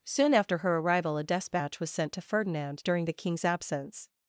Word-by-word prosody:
Soon 280 0 +4
after 200 -6 +4
her 175 -1 +2
arrival 170 -2 +2
a 150 - -2
despatch 175 -2 -2
was 165 -2 -4
sent 160 -2 -2
to 185 - -6
Ferdinand 160 -9 -2
during 175 -2 +1
the 165 - -1
king's 170 0 -4
absence. 155 -5 -2
175 Hz, 195 wpm, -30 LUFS, 155-180 Hz, -, Soon